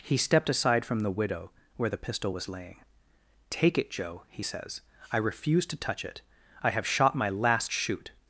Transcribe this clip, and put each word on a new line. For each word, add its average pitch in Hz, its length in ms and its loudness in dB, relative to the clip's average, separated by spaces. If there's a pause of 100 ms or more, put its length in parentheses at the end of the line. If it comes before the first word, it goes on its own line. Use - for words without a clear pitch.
He 139 140 0
stepped - 320 4
aside 123 360 2
from 117 160 -2
the 104 100 0
widow, 92 400 -4 (260)
where 117 120 0
the 101 80 -2
pistol 107 360 -4
was 90 160 -6
laying. 90 360 -12 (640)
'Take - 280 2
it, - 120 -2
Joe,' 87 400 -8
he - 140 -10
says, - 400 -8 (300)
'I 117 60 0
refuse 151 500 2
to - 80 -4
touch - 280 -4
it; - 180 -10 (400)
I 123 80 2
have 110 160 -2
shot 135 300 4
my 107 140 2
last 113 420 2
shoot!' - 420 -4 (180)